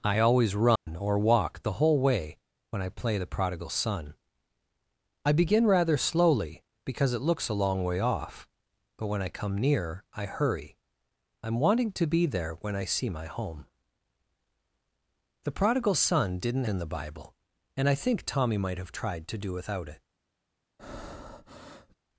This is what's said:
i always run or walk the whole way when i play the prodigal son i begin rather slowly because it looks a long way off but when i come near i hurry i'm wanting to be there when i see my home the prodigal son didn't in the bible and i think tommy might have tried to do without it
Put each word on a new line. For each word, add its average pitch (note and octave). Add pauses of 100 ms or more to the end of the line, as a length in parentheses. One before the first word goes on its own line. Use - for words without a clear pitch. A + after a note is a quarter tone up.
i G#2
always A2+
run G#2+
or G2+
walk G#2+
the F#2+
whole D3+
way G#2+ (340)
when G2+
i F#2
play G#2+
the F#2
prodigal F2+
son E2 (1080)
i D3
begin F3+
rather F3
slowly C3+ (220)
because C3
it A2+
looks D#3+
a A2+
long F#2+
way F2+
off - (480)
but A2
when G2+
i F#2
come G2
near G2 (100)
i G#2
hurry F#2+ (680)
i'm A2+
wanting A3
to E3+
be E3
there E2+
when G#2
i G2
see -
my D#2
home D#2+ (1800)
the D3
prodigal A3+
son G#2
didn't A#2+
in G2+
the E2+
bible D2+ (400)
and C#3
i C#3+
think A#3+
tommy A#2+
might F#2
have F#2
tried F2
to A2+
do G2
without F2+
it - (2250)